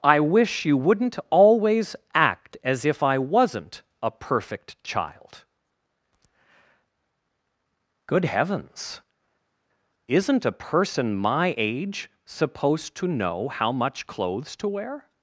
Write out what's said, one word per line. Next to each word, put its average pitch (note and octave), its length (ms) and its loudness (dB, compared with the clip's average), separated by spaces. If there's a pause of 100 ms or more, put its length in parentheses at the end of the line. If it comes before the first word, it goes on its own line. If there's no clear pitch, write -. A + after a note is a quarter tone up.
I D3 160 6
wish F3+ 460 2
you D3 120 4
wouldn't G3+ 420 0 (100)
always G#3+ 640 4 (200)
act C#3+ 480 2
as C3 220 -2
if D3+ 180 0
I C3+ 160 2
wasn't C3+ 640 -2 (180)
a A2+ 80 -2
perfect - 760 -6
child! - 640 -8 (2500)
Good F3 180 0
heavens! - 760 -6 (1040)
isn't G3 380 0
a A#2 60 2
person C#3 640 -2
my C3 420 0
age B2 520 -6 (160)
supposed - 720 -2
to F#3 100 -4
know G#2 420 -4
how A2+ 240 -2
much C3 360 -4
clothes G2 500 -6
to G#3+ 100 -6
wear?" A3 420 -8 (140)